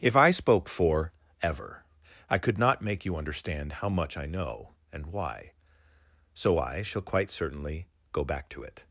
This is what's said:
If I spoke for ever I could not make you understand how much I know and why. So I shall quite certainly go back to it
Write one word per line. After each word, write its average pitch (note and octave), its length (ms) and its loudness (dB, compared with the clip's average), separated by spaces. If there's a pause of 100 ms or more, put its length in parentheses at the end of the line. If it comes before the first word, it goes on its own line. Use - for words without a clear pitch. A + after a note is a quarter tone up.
If A#2+ 140 2
I D3+ 160 10
spoke A#2+ 400 4
for D#2+ 420 2 (300)
ever C#2+ 420 -4 (460)
I G2+ 80 2
could G2+ 200 0
not B2 240 2
make G#2 220 -4
you F2 140 -2
understand D2+ 680 -6
how G2+ 60 0
much E2+ 260 0
I D2 100 -6
know D2 440 -8 (240)
and D2+ 140 -10
why. C#2+ 440 -8 (800)
So F2 240 2
I C2+ 240 -2
shall G#2 200 -4
quite - 280 0
certainly D2+ 580 -4 (260)
go D2 100 0
back C#2 260 -4
to C#2+ 120 -14
it - 300 -16